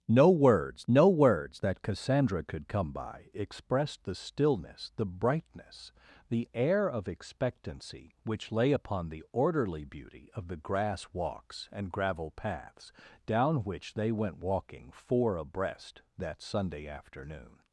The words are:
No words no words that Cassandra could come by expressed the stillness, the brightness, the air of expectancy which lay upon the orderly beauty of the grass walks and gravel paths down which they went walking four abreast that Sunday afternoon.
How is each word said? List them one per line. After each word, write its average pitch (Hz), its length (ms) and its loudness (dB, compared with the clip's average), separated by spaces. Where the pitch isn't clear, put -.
No 135 240 8
words 117 560 4
no 147 220 8
words 120 520 4
that 95 200 0
Cassandra 104 640 0
could 78 240 -8
come 87 240 -2
by - 420 -12
expressed 127 680 -4
the 95 100 -6
stillness, - 840 -2
the 110 80 0
brightness, - 880 -4
the 117 240 -2
air 170 360 0
of 117 180 -4
expectancy - 1040 -8
which 110 280 -6
lay 123 220 2
upon 92 380 -2
the 80 220 -12
orderly 120 520 0
beauty 69 500 -16
of 87 140 -10
the 90 80 -8
grass 98 560 -4
walks - 600 -8
and 98 200 -8
gravel 87 400 -2
paths - 600 -10
down 127 340 2
which 90 320 -8
they 110 160 -2
went 107 280 -2
walking 90 520 -6
four 120 460 0
abreast 82 640 -6
that 78 240 -8
Sunday 82 460 -4
afternoon. 69 720 -14